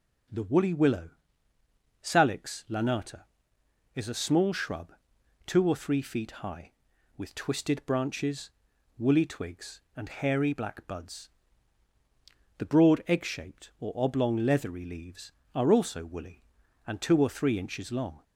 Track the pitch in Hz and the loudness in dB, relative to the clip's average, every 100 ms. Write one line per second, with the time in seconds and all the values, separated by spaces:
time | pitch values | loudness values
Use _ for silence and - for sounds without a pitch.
0 | _ _ _ 107 98 151 190 156 147 98 | _ _ _ -8 0 2 2 4 4 4
1 | 82 _ _ _ _ _ _ _ _ _ | -6 _ _ _ _ _ _ _ _ _
2 | - 170 139 95 - - - 110 117 120 | 2 6 6 2 -10 -14 -6 -2 0 0
3 | - - _ _ _ _ _ _ _ - | -4 -16 _ _ _ _ _ _ _ -10
4 | 110 120 - 156 190 185 - 85 85 - | -8 -6 2 2 2 -2 -6 -8 -10 -20
5 | _ _ _ _ - 180 180 143 - 143 | _ _ _ _ 0 2 4 0 0 -2
6 | 135 120 110 - 101 85 82 _ _ _ | -2 -6 -6 -8 -10 -10 -16 _ _ _
7 | _ - 98 - - 135 - 143 - 131 | _ -14 -12 -8 -4 -4 -2 -2 0 0
8 | 135 - 143 139 - _ _ _ _ - | 0 -2 -4 -4 -12 _ _ _ _ -2
9 | 117 147 156 - 87 92 - - _ - | 4 4 2 -4 -10 -10 -18 -18 _ -12
10 | 107 - 139 139 147 139 107 - - 92 | -12 -4 -2 0 0 -2 -8 -10 -10 -10
11 | 82 - - _ _ _ _ _ _ _ | -10 -16 -18 _ _ _ _ _ _ _
12 | _ _ - _ _ - 113 147 165 156 | _ _ -20 _ _ -10 2 6 8 6
13 | - 170 - - 85 - - _ 110 - | 2 -2 -2 -10 -12 -18 -20 _ -8 -2
14 | 131 131 120 113 117 143 104 87 87 85 | 0 2 2 2 2 2 0 -8 -8 -10
15 | 87 87 - _ _ 139 127 226 - 85 | -12 -16 -20 _ _ 0 4 4 4 -8
16 | 82 87 78 - _ _ _ _ - 110 | -8 -10 -10 -18 _ _ _ _ -10 -8
17 | - 165 131 - 143 104 92 - 98 120 | 2 4 4 2 0 0 -4 -10 -6 -6
18 | 113 73 _ | -6 -10 _